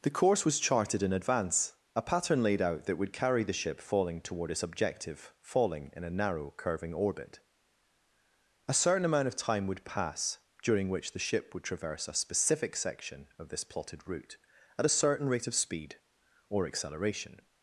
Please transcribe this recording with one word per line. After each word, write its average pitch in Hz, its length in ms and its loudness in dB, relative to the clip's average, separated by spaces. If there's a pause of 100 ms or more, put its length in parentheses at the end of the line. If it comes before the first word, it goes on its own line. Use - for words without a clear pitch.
The 147 80 2
course 196 320 6
was 151 160 2
charted 107 440 2
in 95 100 2
advance, 95 640 0 (200)
a 113 60 4
pattern 170 400 2
laid 104 180 4
out 85 280 0
that 95 80 2
would 95 180 -2
carry 127 300 2
the 95 100 -2
ship - 260 -4
falling 90 400 0
toward 85 300 -6
its 92 140 -2
objective 85 800 -4
falling 80 520 -2
in 87 100 -10
a 87 60 -6
narrow 87 480 -2
curving 82 340 -4
orbit. 85 480 -2 (1300)
A 139 60 0
certain 180 320 4
amount 147 220 4
of 120 80 -2
time 101 320 0
would 95 180 -4
pass - 540 -4 (240)
during 101 260 4
which 92 220 -4
the - 80 -8
ship - 340 -2
would 90 100 -8
traverse 82 440 -6
a - 80 -12
specific - 600 0
section - 520 -8 (100)
of 80 120 -14
this - 140 -6
plotted - 440 -10
route 85 300 -8 (420)
at 123 80 4
a 151 100 4
certain 143 320 2
rate 123 200 0
of 117 80 -4
speed - 420 -4 (520)
or 98 160 2
acceleration. 78 760 -4 (220)